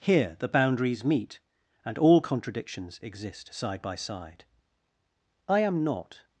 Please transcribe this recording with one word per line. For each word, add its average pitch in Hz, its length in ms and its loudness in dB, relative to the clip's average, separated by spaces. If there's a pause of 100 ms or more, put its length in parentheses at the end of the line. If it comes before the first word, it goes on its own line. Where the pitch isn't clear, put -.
Here 127 360 2
the 127 80 -4
boundaries 127 580 0
meet 135 320 -2 (480)
and 113 100 -8
all 165 260 8
contradictions 107 800 -6
exist 107 500 -12
side 98 300 -6
by 95 120 -6
side. 87 500 -12 (1000)
I 202 120 2
am 185 240 0
not 117 380 -4 (200)